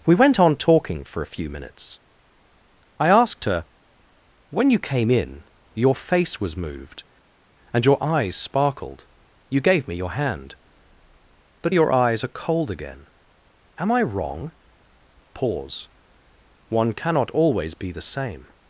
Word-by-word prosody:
We 165 Hz, -, +7 dB
went 265 Hz, +2 st, +6 dB
on 165 Hz, -4 st, +7 dB
talking 145 Hz, -, +3 dB
for -, -, -8 dB
a -, -, -7 dB
few 75 Hz, -, -8 dB
minutes. 70 Hz, -1 st, -11 dB, 1.0 s
I 150 Hz, -, +3 dB
asked 225 Hz, +4 st, +5 dB
her: -, -, -1 dB, 0.8 s
"When 275 Hz, -, +2 dB
you 230 Hz, -, +4 dB
came 125 Hz, -7 st, -1 dB
in, 70 Hz, -, 0 dB, 0.3 s
your 135 Hz, +4 st, +3 dB
face 175 Hz, -7 st, -1 dB
was 95 Hz, -5 st, -5 dB
moved, 70 Hz, -6 st, -10 dB, 0.7 s
and 120 Hz, +1 st, +2 dB
your 140 Hz, 0 st, +5 dB
eyes 145 Hz, -, 0 dB
sparkled; 135 Hz, -, -1 dB, 0.4 s
you 140 Hz, +1 st, +1 dB
gave 175 Hz, -1 st, +3 dB
me 85 Hz, -, -7 dB
your 90 Hz, 0 st, -6 dB
hand. 95 Hz, -, -4 dB, 1.1 s
But 170 Hz, +2 st, -1 dB
your 165 Hz, -6 st, +3 dB
eyes 120 Hz, -2 st, +3 dB
are -, -, -5 dB
cold 165 Hz, 0 st, -3 dB
again. 70 Hz, -5 st, -11 dB, 0.7 s
Am 220 Hz, -, -1 dB
I 245 Hz, 0 st, +3 dB
wrong?" 100 Hz, -1 st, -5 dB, 0.8 s
Pause. 70 Hz, -1 st, -5 dB, 0.8 s
"One 115 Hz, 0 st, +1 dB
cannot 150 Hz, 0 st, -1 dB
always 145 Hz, -, +1 dB
be 95 Hz, -, -9 dB
the 85 Hz, -2 st, -11 dB
same..." 130 Hz, +9 st, -5 dB
130 Hz, 140 wpm, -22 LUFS, -, 1.1 s, We